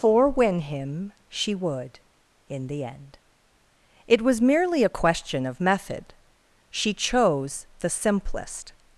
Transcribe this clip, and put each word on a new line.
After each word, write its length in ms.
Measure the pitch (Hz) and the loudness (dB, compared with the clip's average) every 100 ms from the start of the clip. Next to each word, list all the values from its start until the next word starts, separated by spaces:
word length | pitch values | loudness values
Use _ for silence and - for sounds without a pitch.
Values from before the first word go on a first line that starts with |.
For 280 | 226 220 277 | 6 6 4
win 320 | 262 233 175 | 4 2 2
him 520 | 147 143 135 156 202 _ _ | -4 -8 -6 -8 -10 _ _
she 240 | - - | -6 -4
would, 460 | 196 180 131 127 - _ _ _ _ _ | -2 -4 -4 -10 -18 _ _ _ _ _
in 200 | 139 131 | -10 -6
the 160 | 147 | -6
end. 340 | 123 131 139 - _ _ _ _ _ _ _ _ - | -8 -12 -20 -20 _ _ _ _ _ _ _ _ 0
It 160 | 226 | 2
was 180 | 233 233 | 2 2
merely 440 | 247 302 359 330 | 4 4 2 2
a 40 | 196 | 2
question 560 | - 165 165 - 143 | 2 0 0 -4 -4
of 140 | 131 127 | -4 -2
method. 560 | 180 190 - - - - _ _ _ _ _ | 0 0 -2 -12 -12 -20 _ _ _ _ _
She 240 | - 185 | -4 -4
chose 720 | 180 - 247 214 139 139 - - - | -2 0 2 4 2 -4 -10 -14 -8
the 80 | 175 | -6
simplest. 880 | - 214 202 - 110 - - - - _ | -2 0 0 0 -6 -8 -14 -16 -20 _